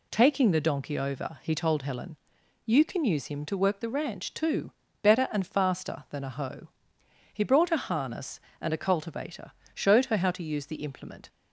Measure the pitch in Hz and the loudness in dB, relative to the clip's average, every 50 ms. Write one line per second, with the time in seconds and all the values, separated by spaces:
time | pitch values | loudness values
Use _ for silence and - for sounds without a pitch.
0 | _ _ - - 233 302 285 - 269 208 160 160 143 156 143 139 - - 147 135 | _ _ 2 4 4 4 6 4 2 4 4 4 2 2 0 0 -4 -4 -4 -2
1 | 139 139 139 135 - - - - - - 160 - - 160 156 143 127 143 127 123 | -2 -2 -4 -4 -6 -8 -8 -8 -4 -4 -2 0 2 0 0 0 -2 -4 -4 -4
2 | 135 - 147 _ _ _ _ _ _ _ _ _ _ - 220 269 311 - - 359 | -6 -10 -12 _ _ _ _ _ _ _ _ _ _ 2 4 4 4 2 0 0
3 | 311 226 165 143 - - 147 143 151 - 208 185 196 196 202 _ - 226 233 285 | 2 2 2 0 -2 -4 -6 -6 -4 -4 -2 0 2 0 0 _ -6 -4 -4 -2
4 | 311 262 - - - - _ - 311 330 277 165 - 139 _ _ _ _ _ _ | -4 -4 -6 -6 -10 -10 _ -4 -2 0 0 -2 -4 -6 _ _ _ _ _ _
5 | - 202 220 247 262 - - 196 180 - - 196 190 185 180 - - - - - | 4 4 4 4 2 -2 -2 -4 -4 -2 0 0 2 2 0 -2 -6 -10 -10 -10
6 | - _ - 139 139 131 - 135 143 127 - 135 - - _ _ _ _ _ _ | -10 _ -8 -8 -8 -6 -6 -6 -6 -6 -6 -12 -16 -18 _ _ _ _ _ _
7 | _ _ _ _ _ _ _ - 208 180 254 294 349 349 339 269 - - 180 151 | _ _ _ _ _ _ _ -4 2 4 4 4 4 2 0 -4 -2 -2 -2 -2
8 | 135 123 117 - - - - - _ - _ _ - 160 156 156 - 196 185 156 | -2 -4 -6 -8 -10 -12 -14 -18 _ -20 _ _ -2 -2 -2 0 2 0 0 0
9 | - 160 139 127 123 - - - - - _ _ _ - _ - - 196 202 247 | 0 -6 -8 -8 -8 -8 -10 -14 -14 -16 _ _ _ -20 _ 0 4 6 6 6
10 | 262 - 226 190 180 185 175 - 170 156 151 147 139 _ 151 - 143 147 135 - | 6 4 0 2 2 0 0 -2 -4 -4 -4 -4 -4 _ -8 -6 -6 -8 -8 -10
11 | 143 139 - - - - _ _ _ _ | -12 -12 -12 -14 -18 -20 _ _ _ _